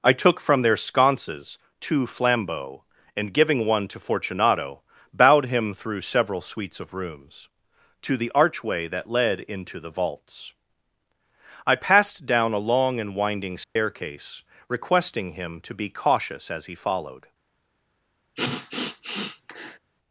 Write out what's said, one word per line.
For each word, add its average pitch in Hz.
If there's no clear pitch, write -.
I 131
took 170
from 135
their 113
sconces 127
two 139
flambeaux, 85
and 104
giving 147
one 104
to -
Fortunato, 95
bowed 139
him 117
through 104
several 101
suites -
of 90
rooms 80
to 135
the 117
archway 110
that 90
led 117
into 95
the 80
vaults. -
I 156
passed 196
down 117
a 107
long 123
and 104
winding 98
staircase, -
requesting 120
him 82
to -
be 101
cautious -
as 82
he 90
followed. 78